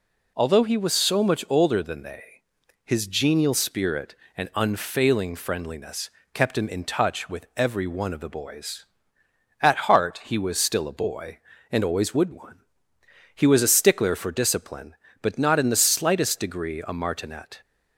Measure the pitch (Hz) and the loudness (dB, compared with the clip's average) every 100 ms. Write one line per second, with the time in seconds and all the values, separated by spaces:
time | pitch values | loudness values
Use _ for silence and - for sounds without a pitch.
0 | _ _ _ - 123 202 226 226 190 - | _ _ _ -2 4 4 4 0 0 0
1 | - 190 208 - - 143 170 107 82 76 | 2 2 2 0 2 2 4 2 -2 -8
2 | 69 69 - _ _ _ _ _ - 117 | -10 -16 -18 _ _ _ _ _ -4 -2
3 | 101 101 139 160 151 123 - 107 95 73 | -2 -2 2 2 2 0 -2 -2 -2 -2
4 | 71 - _ - 92 107 107 101 - 139 | -8 -18 _ -10 -6 0 0 0 -4 2
5 | 131 117 92 85 - 87 82 80 73 - | 2 2 -2 -8 -6 -6 -6 -10 -12 -12
6 | - _ _ - 131 - 110 92 87 - | -12 _ _ 0 0 0 -4 -6 -6 0
7 | 107 - - 87 - - 127 107 92 87 | 0 -2 -10 -10 -10 -2 -2 -2 -4 -4
8 | 101 80 78 80 69 71 - - _ _ | -6 -6 -10 -10 -12 -12 -12 -14 _ _
9 | _ _ _ _ _ _ 147 - - 180 | _ _ _ _ _ _ 2 2 6 6
10 | 87 - - 113 95 85 - 104 73 - | 4 -8 -4 -2 -2 -2 0 0 -2 -4
11 | 107 76 82 - _ - _ 117 95 87 | -6 -6 -14 -16 _ -20 _ 0 2 0
12 | 107 139 180 80 - - _ _ _ _ | 0 0 -2 -4 -20 -20 _ _ _ _
13 | _ _ _ - 143 135 117 - 196 - | _ _ _ 0 4 6 6 6 6 4
14 | 98 85 95 85 120 90 - 71 73 _ | 0 0 -4 -2 0 -2 -6 -14 -16 _
15 | _ _ 110 113 147 156 127 113 - - | _ _ -4 0 2 4 4 2 2 2
16 | 160 185 - - 95 87 82 80 90 87 | 0 2 0 -2 -6 -6 -6 -6 -6 -4
17 | 85 85 78 78 - - _ _ _ | -4 -4 -8 -14 -16 -20 _ _ _